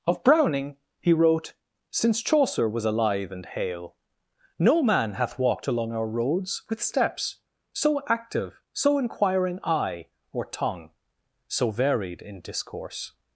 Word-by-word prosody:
Of 175 - +1
Browning 145 - +4 0.2
he 170 - +5
wrote:" 160 0 +3 0.4
Since 230 0 +2
Chaucer 280 - +3
was 110 +1 -3
alive 105 -3 0
and 90 -1 -9
hale, 85 -2 -6 0.6
No 240 - +5
man 205 - +2
hath 120 +5 -2
walked 130 -1 0
along 115 -1 -1
our 115 -1 -2
roads 140 - -1
with 225 0 -4
steps - - 0 0.3
So 300 -1 +1
active, 230 -1 -2
so 285 0 +3
inquiring 190 -7 0
eye, 85 - -1 0.2
or - - -3
tongue 80 -3 -4 0.6
So 120 - +1
varied 110 -6 -1
in 100 -3 -13
discourse." - - -7
140 Hz, 135 wpm, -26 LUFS, -, 0.6 s, he